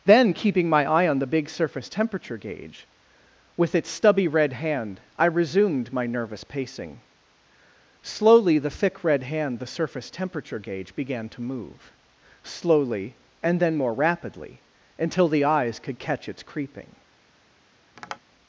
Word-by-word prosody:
Then, 215 -1 +8
keeping 185 -3 +1
my 150 -2 +5
eye 160 +5 +4
on 140 -4 +1
the 135 - -2
big 155 +2 0
surface 155 -6 -4
temperature 195 - -4
gauge, 100 - -13 0.7
with 170 +1 +1
its 170 - 0
stubby 195 +2 +4
red 155 -3 +2
hand, 130 -9 -4 0.2
I 165 - +5
resumed 170 - +1
my 125 -2 -2
nervous 115 -3 -6
pacing. 135 -3 -9 1.0
Slowly 220 -7 +6
the 150 0 -2
thick 195 +3 -2
red 145 -5 +2
hand 145 -2 -4
the 125 - -9
surface 135 -2 -6
temperature 180 -6 -7
gauge 95 -3 -10
began 125 -5 -6
to 120 - -15
move; 120 -3 -10 0.5
slowly, 130 - 0 0.3
and 170 +1 +2
then 165 -3 +2
more 125 -5 0
rapidly, 170 +7 -3 0.3
until 170 +2 +2
the 155 -2 +2
eyes 140 -6 +1
could - - -10
catch - - -5
its - - -11
creeping. 140 -2 -10
155 Hz, 145 wpm, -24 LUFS, 130-175 Hz, 1.0 s, Then